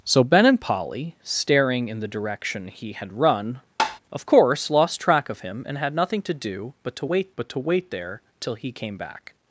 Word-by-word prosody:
So 130 Hz, +7 st, +6 dB
Ben 175 Hz, -, +7 dB
and 260 Hz, -2 st, +7 dB
Polly, 160 Hz, -3 st, -5 dB
staring 130 Hz, -4 st, +2 dB
in 110 Hz, 0 st, -8 dB
the 110 Hz, -, -6 dB
direction 105 Hz, -1 st, -6 dB
he 105 Hz, +2 st, -12 dB
had 100 Hz, -1 st, -11 dB
run, 120 Hz, -3 st, +1 dB, 0.5 s
of -, -, -9 dB
course -, -, +5 dB
lost 155 Hz, +3 st, +3 dB
track 145 Hz, -5 st, +3 dB
of 110 Hz, -, -8 dB
him 110 Hz, +8 st, -10 dB
and 140 Hz, -, -6 dB
had 140 Hz, 0 st, -3 dB
nothing 180 Hz, +5 st, -1 dB
to 180 Hz, -2 st, -4 dB
do 110 Hz, -, -9 dB
but 125 Hz, -, -8 dB
to -, -, -6 dB
wait 190 Hz, +2 st, -2 dB
but -, -, -7 dB
to 140 Hz, -, -6 dB
wait 180 Hz, +6 st, -1 dB
there 85 Hz, -, -9 dB, 0.2 s
till -, -, -5 dB
he 125 Hz, +4 st, -9 dB
came 105 Hz, -3 st, -9 dB
back. -, -, -13 dB
130 Hz, 210 wpm, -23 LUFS, 105-160 Hz, 0.5 s, Ben